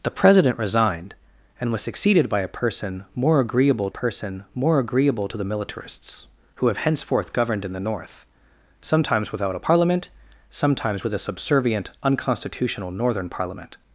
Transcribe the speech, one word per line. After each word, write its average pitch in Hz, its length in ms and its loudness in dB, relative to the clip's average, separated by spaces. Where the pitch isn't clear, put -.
The - 80 -2
President 185 460 6
resigned, 98 560 0
and 123 120 -2
was 113 120 -2
succeeded 165 440 2
by 107 140 0
a 92 60 -4
person 95 640 -4
more 143 260 2
agreeable 120 520 2
person 98 640 -6
more 147 260 2
agreeable 123 520 0
to - 80 -8
the 101 80 -4
militarists, - 840 -8
who 127 100 0
have 107 120 2
henceforth 139 540 0
governed 113 320 0
in 92 80 -6
the 95 60 -8
North, 98 480 -8
sometimes 139 500 0
without 95 240 -2
a 90 60 -6
Parliament, 175 500 2
sometimes 113 540 0
with 107 80 0
a 104 60 -2
subservient 117 720 0
unconstitutional 120 880 -2
Northern 101 380 -2
Parliament. - 480 -8